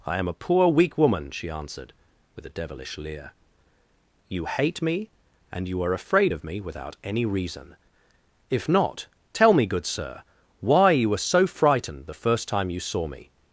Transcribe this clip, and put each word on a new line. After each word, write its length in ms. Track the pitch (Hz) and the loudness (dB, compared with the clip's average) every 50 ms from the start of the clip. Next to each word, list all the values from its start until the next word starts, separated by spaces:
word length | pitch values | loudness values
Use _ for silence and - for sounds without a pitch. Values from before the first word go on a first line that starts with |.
| _ | _
"'"I 100 | 73 85 | -4 -4
am 100 | 95 92 | -2 -2
a 140 | 90 85 _ | -4 -4 _
poor 260 | - - 175 185 185 | -2 0 2 4 4
weak 300 | 175 151 151 180 165 - | 4 6 4 4 2 4
woman," 320 | - 156 135 101 80 73 69 | 2 4 4 4 0 -4 -8
she 200 | - - - 82 | -10 -8 -8 -8
answered, 440 | 78 78 76 71 - 69 64 - _ _ _ _ _ _ _ _ _ | -8 -8 -8 -10 -12 -14 -14 -16 _ _ _ _ _ _ _ _ _
with 80 | - 76 | -16 -16
a 100 | 78 _ | -12 _
devilish 420 | - 85 76 73 65 67 - - | -8 -8 -8 -10 -12 -12 -12 -10
leer. 360 | - 76 78 76 73 69 69 _ _ _ _ _ _ _ _ _ _ _ _ _ _ _ _ _ _ _ _ | -10 -8 -8 -10 -10 -12 -16 _ _ _ _ _ _ _ _ _ _ _ _ _ _ _ _ _ _ _ _
"You 160 | 92 87 80 | -6 -6 -4
hate 360 | - - - 139 165 165 - | -4 -2 -2 -2 -2 -2 -4
me, 300 | 160 160 165 190 220 _ _ _ _ _ _ _ _ _ | -4 -4 -4 -4 -6 _ _ _ _ _ _ _ _ _
and 160 | - 90 92 | -8 -6 -6
you 160 | 92 92 90 90 | -4 -2 -2 0
are 100 | 90 92 | 0 -2
afraid 400 | 87 - - - 196 208 190 | -2 -2 0 2 2 2 2
of 140 | 101 85 - | 0 -4 -6
me 160 | 78 87 104 | -8 -8 -8
without 340 | 98 87 78 76 65 73 76 _ - | -8 -8 -10 -10 -12 -12 -12 _ -8
any 220 | 98 101 117 120 | -4 -2 0 0
reason. 500 | 107 98 98 92 87 - 71 67 76 73 _ _ _ _ _ _ _ _ _ _ _ _ _ _ _ | 0 0 0 -2 -4 -6 -10 -14 -18 -20 _ _ _ _ _ _ _ _ _ _ _ _ _ _ _
If 200 | 131 120 - - | -4 -2 0 2
not, 380 | 170 202 165 78 - - - _ _ _ _ _ - | 2 2 2 0 -4 -10 -18 _ _ _ _ _ 2
tell 200 | - 220 226 202 | 4 6 6 6
me, 140 | 151 113 | 6 4
good 180 | 95 98 90 - | 4 0 -4 -2
sir, 380 | - - - 80 65 64 - - _ _ _ _ _ _ _ | -4 -6 -6 -8 -8 -10 -14 -18 _ _ _ _ _ _ _
why 320 | 92 104 143 180 196 190 165 | 2 4 6 6 6 6 6
you 160 | 131 113 107 | 4 4 2
were 80 | 104 | 2
so 300 | 98 - - - 180 190 | 0 0 2 4 4 4
frightened 600 | - - - - 147 139 123 - - 76 67 69 | 2 2 2 4 4 4 2 0 -6 -12 -12 -12
the 60 | - 90 | -14 -14
first 340 | - - 117 117 113 - | -2 0 0 0 0 0
time 240 | - - 101 95 90 | -2 -2 -2 -2 -2
you 80 | 87 90 | -4 -4
saw 280 | - - - 95 82 | -6 -4 -2 -2 -2
me." 240 | 76 69 58 - _ _ _ _ _ | -2 -6 -12 -16 _ _ _ _ _